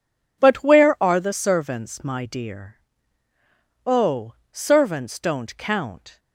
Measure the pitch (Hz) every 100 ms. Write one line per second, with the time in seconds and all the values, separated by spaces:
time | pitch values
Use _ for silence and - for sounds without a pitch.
0 | _ _ _ _ 269 - 277 302 294 -
1 | 185 180 190 196 208 180 143 120 110 -
2 | 139 127 123 131 113 98 98 _ _ _
3 | _ _ _ _ _ _ _ _ - 254
4 | 202 131 110 _ _ - - 294 262 151
5 | 120 - 175 139 117 - - 208 127 85
6 | - _ _